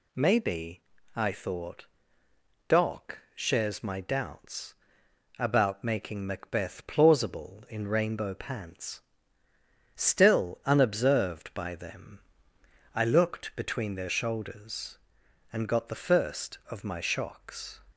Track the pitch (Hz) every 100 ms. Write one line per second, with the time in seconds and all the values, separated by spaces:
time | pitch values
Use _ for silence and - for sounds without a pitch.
0 | _ - 147 233 - 85 82 85 _ -
1 | - 120 107 92 - 87 85 - - _
2 | _ _ _ _ _ _ _ 165 165 -
3 | - - _ - - 123 107 101 104 95
4 | 92 135 92 - - - - _ _ _
5 | _ _ _ - 117 113 98 95 117 110
6 | - 104 98 95 - 110 92 - - -
7 | 160 139 101 82 76 101 - 110 101 110
8 | 110 110 104 95 - 123 85 - - -
9 | _ _ _ _ _ _ _ _ _ -
10 | - - 214 170 90 92 - 143 123 104
11 | 127 139 92 80 - - 87 85 82 92
12 | 98 101 _ _ _ _ _ _ _ 113
13 | 113 147 175 - - - - - 107 95
14 | 92 - 117 113 104 110 107 - - -
15 | _ _ _ _ _ 110 110 117 - -
16 | - 175 85 - - - - 107 107 85
17 | - - 104 - - - - - -